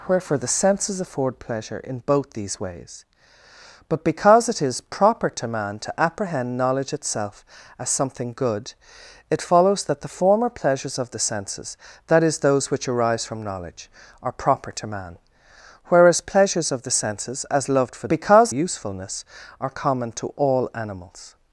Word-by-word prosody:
Wherefore 185 Hz, -5 st, +1 dB
the 125 Hz, -, -7 dB
senses 195 Hz, -, +2 dB
afford 140 Hz, -8 st, -4 dB
pleasure 110 Hz, -2 st, -8 dB
in 130 Hz, -1 st, -10 dB
both 140 Hz, +2 st, 0 dB
these 100 Hz, -4 st, -7 dB
ways. 90 Hz, -2 st, -12 dB, 0.8 s
But 160 Hz, -, -3 dB
because 210 Hz, +8 st, +6 dB
it 230 Hz, -8 st, -2 dB
is 130 Hz, -3 st, -1 dB
proper 205 Hz, -3 st, +2 dB
to 125 Hz, -, -6 dB
man 105 Hz, -2 st, -5 dB
to -, -, -8 dB
apprehend 160 Hz, -, -2 dB
knowledge 130 Hz, +3 st, -1 dB
itself 110 Hz, -8 st, -5 dB, 0.3 s
as -, -, -6 dB
something 130 Hz, -3 st, -1 dB
good, 115 Hz, -5 st, -4 dB, 0.6 s
it -, -, -1 dB
follows 185 Hz, +2 st, +4 dB
that 145 Hz, -1 st, -3 dB
the -, -, -9 dB
former 200 Hz, +10 st, +3 dB
pleasures 140 Hz, -, -2 dB
of 125 Hz, -2 st, -5 dB
the 110 Hz, -, -10 dB
senses, 105 Hz, -2 st, -4 dB, 0.3 s
that 165 Hz, 0 st, +6 dB
is, 160 Hz, -2 st, +2 dB
those 140 Hz, -1 st, +2 dB
which 140 Hz, -, -3 dB
arise 115 Hz, -2 st, 0 dB
from 110 Hz, -1 st, -10 dB
knowledge, 95 Hz, -5 st, -11 dB, 0.3 s
are -, -, -3 dB
proper -, -, -1 dB
to 115 Hz, -, -8 dB
man: 95 Hz, -5 st, -11 dB, 0.7 s
whereas 175 Hz, -1 st, +8 dB
pleasures 190 Hz, -4 st, +2 dB
of 135 Hz, -3 st, -3 dB
the 130 Hz, +1 st, -9 dB
senses, 110 Hz, +3 st, -1 dB
as 140 Hz, -2 st, 0 dB
loved 130 Hz, -4 st, +1 dB
for -, -, -9 dB
because 210 Hz, +8 st, +6 dB
usefulness, 105 Hz, -, -5 dB, 0.3 s
are 130 Hz, -, -4 dB
common 130 Hz, -5 st, -2 dB
to 125 Hz, -, -7 dB
all 135 Hz, -3 st, 0 dB
animals. 100 Hz, -5 st, -12 dB
135 Hz, 160 wpm, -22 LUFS, 115-165 Hz, 0.8 s, whereas